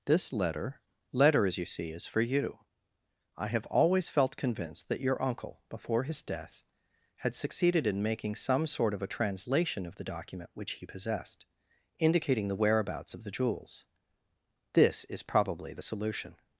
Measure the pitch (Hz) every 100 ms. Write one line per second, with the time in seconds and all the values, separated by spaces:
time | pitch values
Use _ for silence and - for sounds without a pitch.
0 | - 170 - 117 87 76 104 - _ _
1 | _ 127 143 147 98 92 87 - 82 82
2 | - 110 117 139 123 - _ _ _ _
3 | _ _ _ - 104 113 - 120 160 185
4 | - - 131 - 131 110 85 - - -
5 | 131 135 131 117 - - _ 113 - 117
6 | 131 156 - 82 78 - _ _ _ _
7 | _ _ 120 - - - 175 170 117 98
8 | 107 113 107 107 - 131 156 - 113 101
9 | 98 - 107 95 - 139 175 - 87 -
10 | 90 85 - 92 87 - 101 - 90 -
11 | 113 101 - - - _ _ _ _ -
12 | 160 165 - 120 101 98 107 110 98 76
13 | - 92 107 90 127 92 - - - _
14 | _ _ _ _ _ _ _ - 117 -
15 | - 101 - 113 95 82 78 80 - 104
16 | 107 107 85 76 _